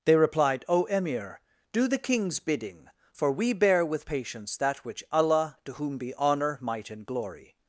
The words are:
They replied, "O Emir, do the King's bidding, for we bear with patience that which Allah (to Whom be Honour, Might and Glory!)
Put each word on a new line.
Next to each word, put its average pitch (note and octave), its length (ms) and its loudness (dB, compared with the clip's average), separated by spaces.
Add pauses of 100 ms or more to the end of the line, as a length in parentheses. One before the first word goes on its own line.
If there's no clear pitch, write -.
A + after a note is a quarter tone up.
They D#3+ 100 8
replied, D3+ 520 2
"O F3 180 2
Emir, C3 560 -4 (300)
do B3 160 2
the B3+ 120 0
King's G#3+ 400 -2
bidding, G#2 500 -4 (240)
for C#3+ 180 0
we A3 220 0
bear F#3 320 4
with D3+ 220 -4
patience A#2+ 500 -8
that C#3 280 -2
which A2+ 280 -10
Allah D#3 540 2
(to C3+ 80 -10
Whom C#3+ 240 -6
be B2 160 -8
Honour, C#3+ 480 0
Might A2+ 280 -6
and G#2+ 160 -12
Glory!) F#2+ 500 -8 (120)